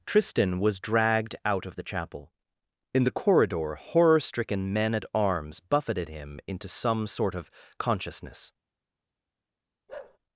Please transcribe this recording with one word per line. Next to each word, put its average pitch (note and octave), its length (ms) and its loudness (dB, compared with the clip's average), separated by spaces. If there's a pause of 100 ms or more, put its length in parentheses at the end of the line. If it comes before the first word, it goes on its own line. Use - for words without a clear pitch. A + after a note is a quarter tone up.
Tristan G2 540 2
was G2+ 200 2
dragged A2+ 560 2 (100)
out G2+ 200 0
of F2+ 100 -10
the F2+ 80 -8
chapel. E2 480 -8 (640)
In C3 120 4
the B2 120 0
corridor F2+ 580 2
horror D#3+ 440 4
stricken G2 540 -2
men A2 200 2
at G#2+ 200 -2
arms F2+ 460 0
buffeted G#2+ 500 -2
him D2 380 -12
into F#2+ 200 -6
some A2 400 -2
sort G2+ 280 -2
of F2 140 -8 (280)
consciousness. - 760 -4 (1800)